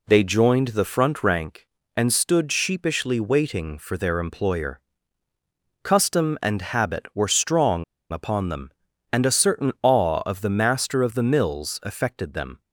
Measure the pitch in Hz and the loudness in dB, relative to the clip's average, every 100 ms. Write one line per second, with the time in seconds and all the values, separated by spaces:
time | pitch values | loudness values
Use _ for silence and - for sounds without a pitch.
0 | - 107 92 104 117 127 131 107 95 - | 4 4 4 4 4 4 0 -2 -2 0
1 | 135 151 104 85 78 - _ _ _ - | 0 2 2 2 -2 -14 _ _ _ -2
2 | 120 - - 175 147 - - 185 165 - | 0 0 2 0 0 -4 -2 -4 -4 -4
3 | 127 123 107 143 151 95 80 76 - 92 | -2 -2 2 0 0 -4 -6 -10 -8 -4
4 | 90 85 85 - 98 87 71 64 _ _ | 0 0 -4 -2 -2 -2 -4 -10 _ _
5 | _ _ _ _ _ _ _ _ - 196 | _ _ _ _ _ _ _ _ 2 2
6 | - 175 160 151 104 104 90 120 101 82 | 4 0 0 -2 -2 -2 -2 -2 -2 -4
7 | - - 104 - - 165 135 85 82 _ | -6 -4 0 0 2 2 2 0 -4 _
8 | _ 82 - 104 92 73 69 _ _ _ | _ -8 -2 -2 -2 -6 -10 _ _ _
9 | _ 120 127 - 202 175 135 - 127 127 | _ 0 2 2 0 0 -4 2 4 4
10 | 85 80 - 98 107 101 113 131 - 131 | 4 0 -2 -4 -2 2 2 0 -2 0
11 | 123 117 120 147 90 73 76 - - - | 0 0 0 2 0 -4 -8 -8 -10 -6
12 | 127 - 80 73 67 67 _ | -6 -4 -8 -6 -8 -12 _